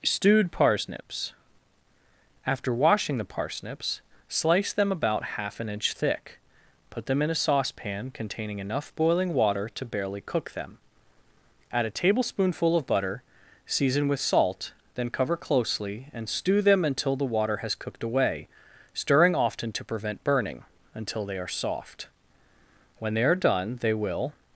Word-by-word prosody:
STEWED 205 -2 +6
PARSNIPS - - 0 1.1
After 130 -1 0
washing 145 - +3
the 105 - -4
parsnips, - - -5 0.3
slice 170 +5 +3
them 205 -1 +2
about 110 - -1
half 105 -1 -5
an 115 -1 -4
inch 105 +1 0
thick; - - -3 0.5
put - - -9
them 135 +2 +1
in 150 - +1
a 165 - -1
saucepan 130 -7 0
containing 105 -2 -6
enough 105 +9 -5
boiling 170 +3 +2
water 100 -6 +1
to 130 - -5
barely 100 -4 -4
cook - - -4
them; - - -9 0.9
add 120 -1 +1
a 110 - -4
tablespoonful 185 - +2
of 160 -6 0
butter, 95 -1 0 0.5
season 140 +1 +2
with 140 -1 0
salt, - - +2 0.2
then 120 -1 -3
cover 135 +8 0
closely 120 -5 -1
and 115 -1 -7
stew 195 - +3
them 200 -2 +6
until 135 -2 0
the 140 - -3
water 110 -4 0
has - - -2
cooked - - -12
away, 125 +4 0 0.5
stirring 170 +6 +5
often 115 - 0
to - - -4
prevent 105 -2 -5
burning, 125 - 0 0.3
until 110 -1 -5
they 100 -1 -5
are 90 -1 -6
soft. - - -4 0.9
When 110 -1 -4
they 110 +1 +2
are 170 +7 +5
done, 115 - +1
they 110 -1 +2
will 105 -3 -3
125 Hz, 150 wpm, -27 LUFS, 105-160 Hz, 1.1 s, STEWED